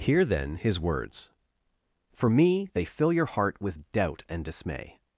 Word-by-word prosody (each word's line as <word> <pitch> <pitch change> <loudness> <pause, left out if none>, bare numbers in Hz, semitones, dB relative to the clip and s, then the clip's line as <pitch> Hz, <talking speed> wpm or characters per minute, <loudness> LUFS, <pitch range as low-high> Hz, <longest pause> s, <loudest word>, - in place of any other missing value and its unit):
Hear 170 +8 +5
then 70 - -2
his 90 +2 0
words. 80 -5 -4 0.8
For 120 -3 +2
me, 180 - +5
they - - 0
fill 155 +2 +1
your 165 -1 +3
heart 100 -5 -1
with 85 -7 -7
doubt - - -1
and 80 0 -6
dismay. - - -7
105 Hz, 160 wpm, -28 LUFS, -, 0.8 s, Hear